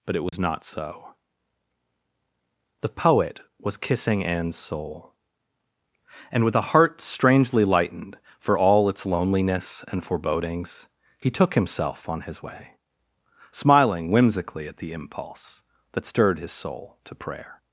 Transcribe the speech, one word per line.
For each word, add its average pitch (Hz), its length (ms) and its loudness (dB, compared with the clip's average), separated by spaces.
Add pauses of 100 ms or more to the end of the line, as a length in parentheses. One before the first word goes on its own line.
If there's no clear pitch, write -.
But 95 100 -4
it 78 80 -2
was 90 160 -8
not 85 240 -2
so. - 460 -12 (1700)
The 110 80 -4
poet 113 520 2 (180)
was 101 180 -6
kissing 110 460 -2
Anne's 85 320 -2
soul.... 76 520 -10 (1300)
And 117 120 4
with 113 100 0
a 110 140 0
heart 160 320 4
strangely 127 640 4
lightened 87 500 0 (240)
for 101 180 0
all 101 300 4
its - 180 -4
loneliness 95 840 0
and 92 120 -4
forebodings 85 840 -6 (320)
he 135 100 -2
took 180 260 2
himself - 520 -2
on 82 140 -6
his - 240 -14
way, - 300 -16 (760)
smiling 113 600 4
whimsically 98 580 2
at 76 80 -14
the 82 160 -8
impulse - 720 -14 (300)
that - 120 -6
stirred 98 340 2
his 85 140 -10
soul - 520 -12
to - 100 -16
prayer. - 480 -14 (100)